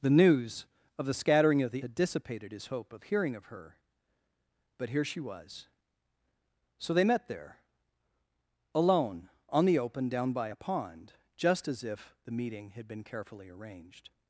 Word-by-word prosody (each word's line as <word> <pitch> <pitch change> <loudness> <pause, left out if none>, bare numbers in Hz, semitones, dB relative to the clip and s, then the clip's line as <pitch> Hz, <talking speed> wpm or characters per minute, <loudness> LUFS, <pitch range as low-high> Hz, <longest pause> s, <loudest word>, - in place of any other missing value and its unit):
The 135 - +2
news 140 - +6 0.3
of 150 - -4
the 135 - -1
scattering 150 0 +5
of 125 -3 -1
the 130 +2 -6
Had 125 -2 -10
dissipated 130 - -3
his 105 -2 -11
hope 120 -3 -8
of 110 - -17
hearing 180 - -1
of 100 - -17
her; - - -17 1.0
but 125 -2 -6
here 145 +4 0
she - - -6
was. - - -12 1.1
So 165 - -4
they 180 +2 +5
met 240 +1 +2
there, - - -12 1.2
alone, 155 - +3 0.2
on 155 +4 +4
the 175 -5 +5
open 125 +2 -3
down 125 +1 -1
by 120 -3 -3
a 105 -1 -9
pond, 90 - -6 0.2
just 175 -1 +2
as 130 -5 -5
if 105 -2 -9
the 120 - -13
meeting 115 -4 -6
had 115 +1 -15
been 110 -1 -11
carefully 105 -4 -12
arranged. 90 -2 -18
125 Hz, 170 wpm, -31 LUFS, 110-155 Hz, 1.2 s, news